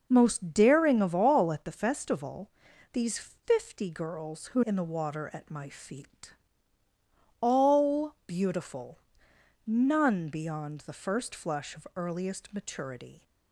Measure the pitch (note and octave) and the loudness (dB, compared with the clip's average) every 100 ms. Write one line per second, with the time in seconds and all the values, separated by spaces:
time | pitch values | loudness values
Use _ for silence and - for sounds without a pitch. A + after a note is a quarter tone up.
0 | _ B3 A#3+ - F3 F3+ A3 D4+ D#4+ A#3+ | _ 6 6 2 -2 6 8 8 6 4
1 | F#3+ F3 A#3 D4 E3+ D3+ - - G#3+ D4 | 2 4 4 4 2 -2 -8 -4 -4 -4
2 | - D3 C3+ C3+ G3+ _ _ - _ B3 | -4 -6 -6 -12 -16 _ _ -20 _ -6
3 | A#3 - - _ - A4+ - - G3 D#3 | -4 -6 -12 _ 0 0 0 -8 -8 -6
4 | D#3+ E3 D#3 D#3+ - B3+ A3+ F#3+ E3+ E3 | -8 -8 -10 -12 -4 0 0 -2 -2 -4
5 | D#3 D3+ D3+ E3 - D3+ C#3 - - C#3 | -4 -6 -10 -12 -12 -14 -12 -16 -16 -16
6 | C3+ _ - _ _ _ _ _ _ _ | -16 _ -20 _ _ _ _ _ _ _
7 | _ _ _ _ A#3+ C4 C4+ D4 D4 D4 | _ _ _ _ 2 4 6 4 4 0
8 | D4+ _ - F3 F#3+ F3 - C3+ B2 C#3+ | -4 _ -8 -2 -2 -2 -6 -14 -14 -18
9 | _ _ _ _ _ _ - A3+ C4 D#4 | _ _ _ _ _ _ -4 2 2 4
10 | C#4+ F#3+ D#3+ D#3 D#3+ D3+ D3 D3+ - - | 4 2 -4 -6 -6 -6 -8 -12 -14 -10
11 | - G#3+ - - - D3 - D#3+ - - | -4 -4 -4 -10 -6 -6 -8 -16 -14 -8
12 | F3 E3+ F#3 F#3+ - G3+ - - C3+ B2 | -6 -6 -6 -8 -10 -12 -10 -10 -10 -12
13 | B2+ D3 _ _ _ | -16 -20 _ _ _